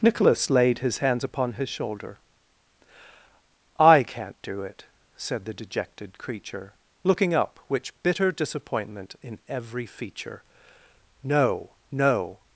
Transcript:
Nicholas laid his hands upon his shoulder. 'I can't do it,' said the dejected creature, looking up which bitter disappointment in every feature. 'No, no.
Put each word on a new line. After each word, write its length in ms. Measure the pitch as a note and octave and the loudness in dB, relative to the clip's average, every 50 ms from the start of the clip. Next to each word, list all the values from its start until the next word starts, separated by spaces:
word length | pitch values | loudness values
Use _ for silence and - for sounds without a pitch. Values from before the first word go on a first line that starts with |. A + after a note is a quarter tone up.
Nicholas 480 | - A#3 A3+ - - E3 A#2+ - - - | 4 4 4 6 4 4 4 4 0 2
laid 300 | C#3 B2+ B2 B2+ A#2+ - | 4 4 4 4 2 0
his 180 | C3+ B2 A2 | -2 -4 -2
hands 260 | - C#3+ C3+ B2 A#2+ C3+ | 0 0 0 0 0 -4
upon 300 | B2+ - C#3 B2+ B2 A2+ | -6 -4 -4 -4 -4 -4
his 160 | A#2+ C#3 - | -6 -8 -8
shoulder. 480 | - - C3+ G#2+ G#2+ G#2 G#2+ G#2 G2+ _ _ _ _ _ _ _ _ _ _ _ _ _ _ _ - - - - - - _ _ _ _ _ _ _ _ _ _ _ - | -6 -8 -8 -8 -8 -10 -10 -14 -16 _ _ _ _ _ _ _ _ _ _ _ _ _ _ _ -20 -20 -20 -20 -20 -20 _ _ _ _ _ _ _ _ _ _ _ 6
'I 240 | D#3 D#3+ D#3+ D3 A#2+ | 8 8 8 8 6
can't 380 | - - A#2+ G#2 F#2+ - _ | -2 -8 -10 -12 -12 -12 _
do 200 | - - G2 G2+ | -10 -8 -8 -8
it,' 240 | G2 F#2+ F#2 - - _ _ _ _ _ _ | -8 -10 -12 -16 -20 _ _ _ _ _ _
said 300 | - - - C3 A2 F#2+ | -14 -8 -6 -6 -6 -6
the 80 | A2+ G#2 | -8 -10
dejected 640 | - A2+ F#2+ - A2 F#2 _ _ - G#2 F#2+ - | -10 -12 -6 -4 -4 -4 _ _ -16 -16 -16 -14
creature, 560 | - - - A#2 G2+ - - - G2 G2 G2 _ _ _ _ _ _ _ | -12 -10 -10 -10 -10 -10 -10 -10 -10 -12 -12 _ _ _ _ _ _ _
looking 300 | F#3 F3+ - G3 F3 E3+ | 2 2 2 2 2 4
up 260 | C#3+ G#2 - _ - _ | 2 2 0 _ -20 _
which 260 | _ C#3 B2 - - _ _ - | _ -2 -2 -2 -6 _ _ 0
bitter 280 | F3 F3 - G3 F#3 | 0 0 2 0 0
disappointment 840 | - - D#3 - - D3 _ - C3+ A2+ G#2 G#2 G#2 G#2 F#2+ - - _ - | 0 -2 -4 -4 -4 -10 _ -4 -4 -4 -4 -6 -10 -14 -14 -14 -16 _ -14
in 160 | A#2 A2 - _ - | -14 -14 -14 _ -8
every 360 | C3+ B2+ A#2 A2+ A2+ B2 A#2+ | -8 -8 -8 -8 -8 -8 -8
feature. 580 | G#2+ - - B2 G2+ _ - - G#2+ G#2+ - _ _ _ _ _ - - _ _ _ _ _ _ _ _ _ - | -10 -10 -10 -10 -10 _ -12 -12 -12 -14 -14 _ _ _ _ _ -20 -20 _ _ _ _ _ _ _ _ _ -4
'No, 480 | C3 D3 D3 C3+ A2+ F#2+ F2 F2+ - _ _ _ _ | 0 2 4 4 4 2 -2 -6 -14 _ _ _ _
no. 500 | C#3 C3+ C#3 C#3 B2+ G#2 F2+ F2 F#2+ _ _ _ _ | -4 0 2 2 2 2 -2 -6 -10 _ _ _ _